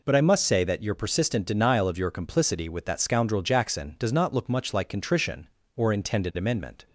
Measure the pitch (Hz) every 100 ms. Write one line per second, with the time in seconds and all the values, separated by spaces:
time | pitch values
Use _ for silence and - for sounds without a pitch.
0 | - 139 160 196 - 98 90 87 104 98
1 | 113 - 160 120 90 107 117 120 95 87
2 | 90 98 82 - 156 85 82 85 - 85
3 | - 120 113 107 85 127 113 - 73 -
4 | 113 143 175 127 - 127 - 101 90 101
5 | - 175 - 64 - _ _ - 113 104
6 | - 110 90 87 101 120 65 - -